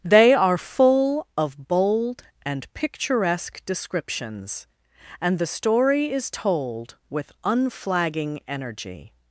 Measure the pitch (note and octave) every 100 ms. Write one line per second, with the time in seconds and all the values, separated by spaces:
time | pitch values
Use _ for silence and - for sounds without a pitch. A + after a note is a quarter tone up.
0 | E3+ G#3+ A#3 B3+ F#3 F3+ - - C4 C4
1 | C4+ D4 - - D3+ C#3+ C3+ F3+ G3 A3
2 | A#3 B3 - _ - C#3 - - D4+ -
3 | - B3 F3+ F3 - - - F#3 - F3
4 | - - A#2 G#2+ G2 - - _ _ _
5 | - - F3 F3+ E3+ - A3 A3+ C4+ C#4+
6 | D4 C4+ - - G#3 E3 B2+ A2+ A#2 -
7 | _ D3+ - _ F#3+ A#3+ C4 - G3 F3+
8 | E3+ D#3 D3+ D3 - C#3 B2+ G#2+ G2 F2+
9 | F2 _ _